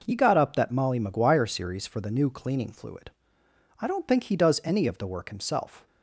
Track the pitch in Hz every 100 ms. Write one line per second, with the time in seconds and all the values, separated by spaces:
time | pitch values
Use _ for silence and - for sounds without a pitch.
0 | - 247 247 180 143 - 117 127 131 123
1 | 101 107 120 156 110 - 90 92 - 117
2 | 104 120 143 135 - 135 113 - 107 -
3 | - _ _ _ _ _ _ _ 240 381
4 | - 254 - 185 165 147 - 202 131 -
5 | 98 92 - 101 - 147 - - _ _